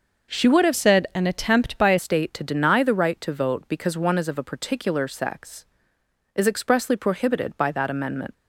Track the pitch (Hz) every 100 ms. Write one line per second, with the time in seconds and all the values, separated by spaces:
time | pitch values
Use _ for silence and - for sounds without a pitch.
0 | _ _ _ - 247 311 339 269 220 196
1 | 180 185 180 185 - 226 240 - 202 185
2 | - 165 160 - 147 147 151 214 262 196
3 | 170 170 - 139 131 127 _ 160 180 165
4 | 170 180 160 143 135 143 - 262 196 151
5 | 135 - 131 - - - _ _ _ _
6 | _ _ _ - 202 208 - 247 - 240
7 | 202 185 247 254 - - 143 147 139 139
8 | 139 135 - _